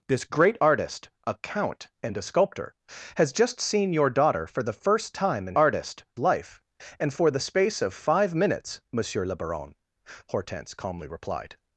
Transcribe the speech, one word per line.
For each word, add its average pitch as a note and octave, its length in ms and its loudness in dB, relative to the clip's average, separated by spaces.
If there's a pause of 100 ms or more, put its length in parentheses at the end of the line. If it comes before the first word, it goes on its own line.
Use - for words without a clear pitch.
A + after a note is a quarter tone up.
"This B2+ 180 0
great F3+ 340 4
artist, C3 520 2 (160)
a G#2+ 160 -4
Count - 460 -6 (120)
and G#2+ 160 -4
a G2 60 -6
sculptor, - 500 0 (440)
has D#3 140 4
just B3 300 0
seen G3 320 0
your D3 160 4
daughter B2 380 2
for - 160 -4
the A2+ 100 -2
first - 400 0
time C3+ 340 -2
in F#2 100 -2
artist B2 520 2 (120)
life, C3+ 420 -2 (380)
and D3 140 0
for D#3+ 180 4
the C3 80 -2
space G3 420 0
of F#2+ 140 -2
five F3 400 0
minutes, E3 460 0 (100)
Monsieur G#2+ 340 -2
le F#2 120 -4
Baron," D#2+ 400 -8 (540)
Hortense F2+ 440 -6
calmly F2 320 -8
replied. D2 480 -8 (220)